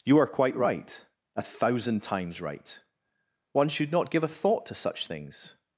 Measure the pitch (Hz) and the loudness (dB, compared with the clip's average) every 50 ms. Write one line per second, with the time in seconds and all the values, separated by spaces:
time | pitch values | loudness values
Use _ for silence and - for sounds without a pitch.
0 | _ 127 139 151 139 - - - 131 131 - - 123 185 107 76 - - - - | _ 8 6 6 6 4 2 2 2 2 2 2 0 0 0 -2 -6 -12 -16 -16
1 | - _ _ _ _ _ _ 104 - - - - 110 117 123 120 104 120 113 104 | -16 _ _ _ _ _ _ -8 -8 -8 -2 0 2 2 2 2 0 0 0 -2
2 | - - 107 95 90 87 82 80 85 76 71 - _ - - - _ _ _ _ | -2 -2 -4 -4 -4 -6 -8 -8 -8 -8 -8 -8 _ -10 -10 -10 _ _ _ _
3 | _ _ _ _ _ _ _ _ _ _ _ 139 143 151 147 - 151 143 165 175 | _ _ _ _ _ _ _ _ _ _ _ 2 2 2 2 -2 -2 0 0 -2
4 | - - - 165 160 156 - - - 196 226 - - - 107 - - - - - | 0 0 0 0 0 0 -4 0 2 2 2 2 -2 -6 -6 -4 -4 -4 -4 -4
5 | - - 82 76 73 71 - - - - - _ _ _ _ | -6 -6 -6 -10 -10 -12 -10 -10 -10 -12 -12 _ _ _ _